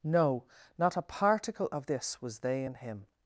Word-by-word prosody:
No, 155 Hz, -6 st, +4 dB, 0.3 s
not 175 Hz, +1 st, +3 dB
a -, -, +2 dB
particle 215 Hz, +2 st, +2 dB
of 145 Hz, -2 st, -5 dB
this 140 Hz, -4 st, -3 dB
was 120 Hz, -3 st, -8 dB
they 130 Hz, +2 st, -1 dB
in 130 Hz, -1 st, -6 dB
him. 110 Hz, -5 st, -11 dB
140 Hz, 185 wpm, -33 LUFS, 125-175 Hz, 0.3 s, No